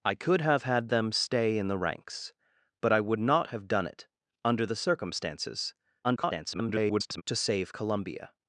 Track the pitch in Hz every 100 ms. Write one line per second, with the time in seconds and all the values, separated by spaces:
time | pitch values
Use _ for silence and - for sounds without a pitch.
0 | 104 98 - 180 156 143 131 123 117 120
1 | 110 - - 123 113 110 98 98 87 -
2 | - - - _ _ _ _ _ 113 110
3 | 104 110 117 160 - 113 98 104 85 -
4 | - _ _ _ 117 117 110 110 - 170
5 | 92 - 85 73 - - - _ _ _
6 | 123 123 175 80 78 - 113 110 107 104
7 | - - - 117 - 101 92 - 107 104
8 | 92 - - _